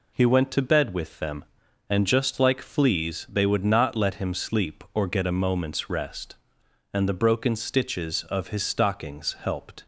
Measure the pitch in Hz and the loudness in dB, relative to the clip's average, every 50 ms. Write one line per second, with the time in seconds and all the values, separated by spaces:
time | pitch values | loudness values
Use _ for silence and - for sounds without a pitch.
0 | _ _ _ - 123 120 123 131 135 135 - 143 135 - 156 151 143 113 90 90 | _ _ _ 2 4 6 6 4 4 2 0 -2 2 4 2 2 2 2 -2 -4
1 | 80 - - - 82 76 73 73 - _ _ _ _ _ _ _ _ _ 101 101 | -6 -6 -6 -6 -6 -6 -6 -8 -10 _ _ _ _ _ _ _ _ _ 0 0
2 | 101 95 127 131 135 - - - 135 127 127 131 - - - - 143 131 98 82 | 2 2 2 0 0 -2 0 2 2 2 2 0 -8 -6 0 2 4 4 4 2
3 | 80 80 82 - - - 107 101 101 101 101 98 92 104 107 113 127 120 - 113 | -2 -4 -6 -8 -12 -4 0 2 2 2 2 2 2 2 4 4 2 2 0 0
4 | 104 98 95 - 98 92 90 - - - 117 110 95 78 - _ - _ _ 110 | 0 0 0 -2 -4 -4 -4 -4 -4 -2 0 0 0 -2 -6 _ -20 _ _ -2
5 | 101 90 - 98 90 92 90 92 95 92 92 90 85 78 76 - - - 90 80 | -2 0 -2 -2 0 0 0 0 0 0 0 0 -2 -4 -6 -8 -6 -4 -4 -4
6 | 73 71 - - - - - _ _ _ _ _ _ _ _ _ _ _ - 98 | -4 -6 -10 -16 -16 -16 -18 _ _ _ _ _ _ _ _ _ _ _ -2 -2
7 | 98 95 95 92 113 113 113 113 - 120 117 113 - - - 131 127 - - 92 | 0 0 0 2 2 2 2 2 0 -2 -2 -2 -6 -2 -2 -2 -2 0 -6 -6
8 | 82 80 78 - - - 95 98 87 - - 104 - - - - 113 101 95 - | -6 -4 -6 -8 -6 -4 -4 -4 -4 -4 -6 -4 -4 -4 -2 0 0 0 0 -4
9 | - 76 71 71 - - - - - 104 85 73 - - - - - | -10 -10 -10 -8 -10 -10 -10 -6 -4 -4 -4 -4 -8 -14 -20 -20 -20